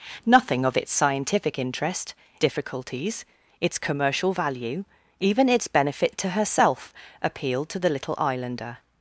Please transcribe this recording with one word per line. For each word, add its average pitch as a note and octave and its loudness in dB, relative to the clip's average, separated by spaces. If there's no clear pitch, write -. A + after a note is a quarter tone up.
Nothing F3+ 4
of C3 2
its - -2
scientific C#3 0
interest, C#3 -4
difficulties, C#3 -4
its - -2
commercial C#3+ 0
value, C#3+ -4
even G#3 4
its B3 2
benefit C#3+ 0
to F#3+ -2
herself, F#3+ 2
appealed C#3+ -2
to F#3 -6
the F3+ 2
little D3 -2
islander. B2 -4